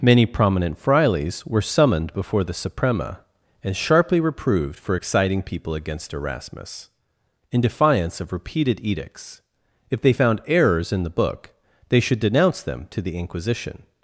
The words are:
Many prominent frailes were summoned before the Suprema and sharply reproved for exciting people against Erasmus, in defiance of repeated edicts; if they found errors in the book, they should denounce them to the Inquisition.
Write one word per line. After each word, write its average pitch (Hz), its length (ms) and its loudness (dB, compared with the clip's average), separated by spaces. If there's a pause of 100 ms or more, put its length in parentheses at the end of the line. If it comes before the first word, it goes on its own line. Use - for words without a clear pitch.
Many 120 220 8
prominent 92 540 0
frailes 117 640 0
were 110 160 0
summoned 92 520 2
before 98 300 -2
the 85 120 -6
Suprema 101 640 -4 (440)
and 95 140 -4
sharply 170 420 2
reproved 104 600 -2
for - 160 -4
exciting 95 480 0
people 82 320 -6
against 78 400 -8
Erasmus, 69 760 -10 (640)
in 120 100 2
defiance 117 600 2
of 85 120 -8
repeated 120 520 -2
edicts; - 580 -6 (480)
if 117 100 -2
they 131 140 4
found 117 360 2
errors 113 440 2
in 95 120 0
the 85 60 -4
book, - 420 -2 (360)
they 123 140 4
should 117 180 -2
denounce 123 420 2
them 67 300 -8
to 107 100 -6
the 87 160 -6
Inquisition. 87 680 -6 (200)